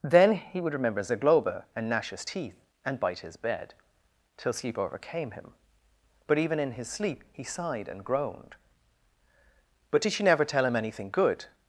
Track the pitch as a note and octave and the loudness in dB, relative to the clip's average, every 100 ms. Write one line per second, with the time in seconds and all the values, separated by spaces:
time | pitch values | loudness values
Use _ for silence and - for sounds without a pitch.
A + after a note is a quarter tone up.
0 | C#3+ F3 G3+ G3 - F#3 E3+ C#3+ B2 G2+ | 8 8 8 4 -4 -4 -4 0 0 -2
1 | G2 A2+ C#3+ D#3+ G#2 F#2+ - - A2+ A2+ | -2 2 6 6 4 -6 -10 -8 -2 -2
2 | - F#2+ - G3 A#2+ - _ _ C3+ C3 | -4 -10 -8 -8 -8 -12 _ _ -8 -2
3 | F#2 F2+ E2+ D#2+ A#2 F2+ - - _ _ | -4 -4 -14 -8 -6 -6 -8 -18 _ _
4 | _ _ _ - C3 A2+ B2 G#2+ F#2+ - | _ _ _ -6 -4 -4 -6 -4 -4 -6
5 | - E3+ C3+ - - _ _ _ _ _ | -10 -8 -8 -10 -18 _ _ _ _ _
6 | _ _ - D3+ D#3+ D#3 C#3 A#2+ A#2 - | _ _ 0 2 2 -2 -4 -6 -10 -4
7 | G#3 C3 - - C3 - E3+ B2 G2+ F#2+ | -4 -4 -12 -14 -10 -6 -6 -6 -8 -10
8 | F#2+ C3+ C3 - - - _ _ _ _ | -2 -2 -2 -8 -18 -20 _ _ _ _
9 | _ _ _ _ _ _ _ _ _ D3 | _ _ _ _ _ _ _ _ _ 2
10 | G#3+ - G3+ D#3 D3 C#3 C3 A#2+ A2 - | 2 2 4 4 4 2 2 0 -2 -8
11 | G2 F3+ E3+ F2+ - _ | -4 2 2 2 -8 _